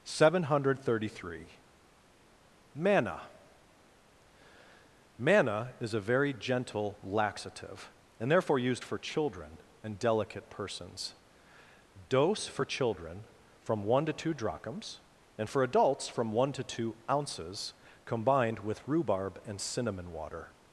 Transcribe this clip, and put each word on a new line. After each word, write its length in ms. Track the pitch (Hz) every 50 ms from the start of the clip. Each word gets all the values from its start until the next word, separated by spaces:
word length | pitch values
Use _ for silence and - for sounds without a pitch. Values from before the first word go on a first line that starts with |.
| _
Seven 400 | - - - 156 160 160 185 165
hundred 360 | 127 151 143 135 139 135 131
thirty 340 | - - 117 110 107 104
three. 320 | - - - 87 82 76 82 - - - - - - - - - _ - _ _ _ _ - - - _ - - - - - - _
Manna 480 | 135 165 196 202 175 123 95 80 - - - - - - - - - - - _ _ - - - - _ _ - - - - - - - - - - - - - - - - - - - _ _
Manna 580 | - 113 151 196 214 160 117 101 107 117 123 - -
is 140 | 127 110 113
a 60 | 110
very 340 | 95 107 123 131 143 143 135
gentle 640 | 107 - 123 127 127 123 - - 107 104 104 95 - -
laxative, 880 | 98 98 110 107 101 95 - - 95 - - - 87 92 - - - - - _ _ _ -
and 120 | 110 127
therefore 260 | 160 185 175 - 151
used 260 | 131 123 127 123 -
for 160 | - - 110
children 600 | 101 - - - 156 156 143 98 87 78 73 82 - - - - -
and 160 | - 107 107 92
delicate 520 | 120 117 113 110 101 - - 101 - -
persons. 640 | - - 101 92 - - 87 95 98 95 - - - - _ - - - - - - - - - - - - _ _ - - -
Dose 380 | 131 131 143 175 214 - -
for 180 | - - - 139
children, 600 | - - - 139 117 101 95 85 80 85 101 110 - - - - - - -
from 220 | - - 113 107
one 240 | 101 104 120 135 160
to 60 | 156
two 200 | 147 - - 160
drachms; 680 | 165 131 113 98 76 - - 110 131 208 - - - - - _ _ _ - _ -
and 140 | - 110 -
for 140 | - 139 131
adults, 420 | 123 127 165 202 - - - -
from 240 | - - - 117 113
one 220 | 107 113 131 143
to 100 | 131 -
two 320 | 131 - - - 117 113 107 - - -
ounces, 640 | 139 147 147 - - - 82 85 98 - - - - _ - - - - _
combined 560 | - 123 113 107 127 135 139 120 113 113 98
with 260 | 101 107 107 - -
rhubarb 540 | 123 147 170 156 110 101 95 98 98 92 - -
and 160 | 117 101 101
cinnamon 520 | - - - 135 123 113 98 92 87 90
water. 400 | 82 80 78 76 80 82 76 - - - _ _